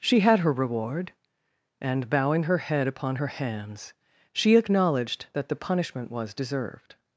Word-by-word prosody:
She 240 -4 +5
had 225 +1 +7
her 165 -3 +3
reward, 130 +6 -3 0.7
and, 130 -2 -3
bowing 145 +4 +2
her 180 +3 +2
head 145 -5 -1
upon 130 0 -4
her 145 +1 -2
hands, 105 -8 -8 0.4
she 220 +1 +6
acknowledged 185 - +2
that 145 - -4
the 150 - -2
punishment 165 -10 -4
was 115 -3 -7
deserved. 135 -4 -6
135 Hz, 150 wpm, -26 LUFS, 125-170 Hz, 0.7 s, had